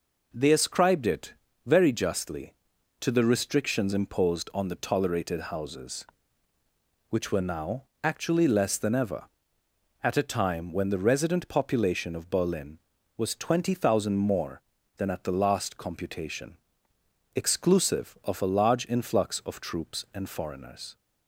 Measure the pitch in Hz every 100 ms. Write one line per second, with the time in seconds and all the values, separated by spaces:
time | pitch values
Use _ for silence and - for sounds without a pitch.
0 | _ _ _ 120 139 156 - - 180 180
1 | 107 78 - - _ _ 117 165 170 -
2 | 90 - - 76 69 _ _ _ _ _
3 | - 120 117 120 - 147 - - 98 101
4 | 98 - 90 85 - 98 95 87 - 98
5 | 95 87 - 85 80 82 73 69 64 -
6 | - _ _ _ _ _ _ _ _ _
7 | _ 113 - 101 90 82 78 127 _ _
8 | 156 - - 165 165 104 98 - 107 127
9 | 113 71 - _ _ _ _ _ _ _
10 | 123 143 135 120 95 82 87 92 98 98
11 | 101 135 160 175 - 151 - 131 98 87
12 | 90 82 82 95 87 82 71 80 _ _
13 | _ - 110 - - 170 180 185 135 110
14 | 104 101 101 95 71 67 _ _ _ -
15 | 98 90 - 92 101 98 - - - 85
16 | 87 - 78 - - 85 _ _ _ _
17 | _ _ _ - - - 165 185 - 69
18 | - - - 95 95 98 107 123 - 120
19 | - 107 87 - - - - 85 78 -
20 | - 98 95 - 80 67 64 - - -
21 | _ _